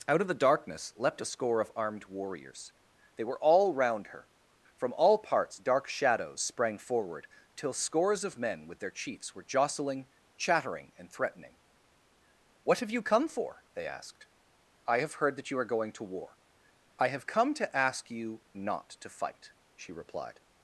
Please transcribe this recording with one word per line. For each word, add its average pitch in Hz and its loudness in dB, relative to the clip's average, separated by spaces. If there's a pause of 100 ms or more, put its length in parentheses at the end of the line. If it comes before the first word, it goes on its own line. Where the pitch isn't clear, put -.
Out 156 4
of 202 0
the 180 -2
darkness 131 2
leapt 131 -2
a 127 -6
score 117 0
of 101 -2
armed 107 -4
warriors. 95 -10 (440)
They 117 -4
were 120 -6
all 175 6
round 120 2
her. - -18 (460)
From 123 -2
all 208 6
parts - 0
dark 131 2
shadows 98 0
sprang 110 0
forward 95 -4 (280)
till 131 -4
scores 190 0
of 190 -8
men 101 -4
with 82 -14
their 98 -6
chiefs - -10
were 92 -14
jostling, 135 0 (280)
chattering 127 -2
and 90 -18
threatening. 82 -4 (1040)
"What 170 4
have 214 -4
you 226 -2
come 294 4
for?" - -6 (120)
they 85 -6
asked. - -12 (600)
"I 120 4
have 151 -6
heard 143 0
that 131 -10
you 135 0
are 120 -2
going 110 0
to - -10
war. 92 -10 (580)
I 127 2
have 135 -6
come 254 2
to 220 -4
ask 131 0
you 113 -8 (100)
not 98 -6 (100)
to - -14
fight," - -8 (240)
she - -16
replied. 73 -10 (240)